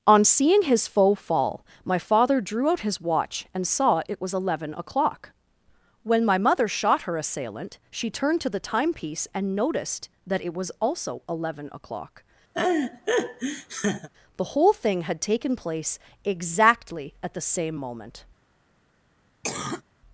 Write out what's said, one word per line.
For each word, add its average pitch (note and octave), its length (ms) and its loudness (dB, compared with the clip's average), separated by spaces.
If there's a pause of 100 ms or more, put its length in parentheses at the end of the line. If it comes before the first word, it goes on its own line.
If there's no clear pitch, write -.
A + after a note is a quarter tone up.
On G#3+ 160 8
seeing E4+ 400 6
his B3+ 240 4
foe G3 260 4
fall, C#3+ 500 -2 (220)
my F#3 140 0
father B3 420 2
drew A3+ 300 -2
out F4 80 0
his G#3 200 -4
watch D#3+ 540 -2
and F#3 140 -2
saw G#3+ 400 2
it - 140 -8
was F#3 120 -4
eleven E3 420 -2
o'clock. - 560 -4 (720)
When A3+ 200 2
my G3 140 4
mother A#3 320 2
shot A#3+ 320 0
her E3+ 160 -4
assailant B2+ 640 -6 (120)
she - 180 -6
turned D#4 320 0
to A#3 80 -2
the F#3 120 -4
timepiece A3 720 -2
and G3 200 -2
noticed A3+ 540 -4 (180)
that F#3 160 -2
it F3 120 -6
was F3+ 260 -6
also F3 480 -4
eleven D#3+ 460 -6
o'clock. - 500 -12 (2250)
The - 180 -6
whole E4+ 160 6
thing F#3+ 300 0
had E3 180 -4
taken A#3+ 380 0
place D#3+ 420 -4 (240)
exactly F3 1000 2
at F3+ 120 -8
the E3 80 -8
same D#3+ 340 -2
moment. B2 520 -10 (1900)